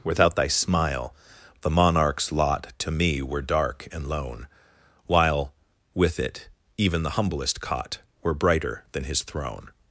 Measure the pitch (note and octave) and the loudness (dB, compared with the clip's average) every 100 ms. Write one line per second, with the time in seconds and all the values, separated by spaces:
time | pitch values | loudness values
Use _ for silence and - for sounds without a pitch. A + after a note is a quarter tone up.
0 | E2 E2 E2+ - C#2 - - E2+ D#2+ C2 | -2 4 4 4 0 0 2 2 2 -2
1 | A#1+ - - - - _ - D#2+ F2 E2 | -8 -12 -20 -20 -20 _ 0 4 6 6
2 | D2+ C#2+ - D2+ D2 C#2 - - - D#2+ | 2 0 -4 0 0 0 -6 -8 -4 0
3 | E2+ C#2 C2+ D2 C2 D#2 C2+ - - D#2+ | 0 0 -4 -6 0 0 0 -4 -12 -10
4 | C#2 D#2 B1+ A#1 A#1 _ _ _ _ _ | -6 -4 -6 -10 -16 _ _ _ _ _
5 | - F2 E2 D2 C#2 _ _ _ _ F#2 | 2 4 4 2 -4 _ _ _ _ 2
6 | F2 - B1+ - - - _ - G2 E2+ | 2 2 -6 -6 -20 -20 _ -2 0 0
7 | D#2+ - G2+ D2 C2 - - C2 - - | -2 -2 -2 -2 -4 -6 -4 -6 -6 -12
8 | _ _ E2+ D2+ F2+ E2 C#2 A1+ _ C#2+ | _ _ -4 2 2 2 0 -8 _ -8
9 | C2+ C#2+ - D#2+ C2 G1+ - _ _ | -4 -6 -4 -8 -8 -10 -16 _ _